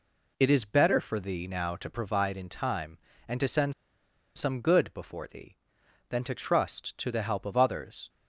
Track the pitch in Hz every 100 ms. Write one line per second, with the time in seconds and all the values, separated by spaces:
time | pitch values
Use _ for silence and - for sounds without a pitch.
0 | _ _ _ _ 131 139 - 143 170 269
1 | - 107 95 92 90 92 87 87 - -
2 | 107 104 98 95 92 - 131 95 78 82
3 | _ _ - 123 135 - 143 139 _ _
4 | _ _ _ - 139 131 123 180 110 -
5 | - 85 76 - - _ _ _ _ _
6 | _ 123 127 120 - 165 113 - - -
7 | 127 113 104 101 104 104 127 90 65 -
8 | - _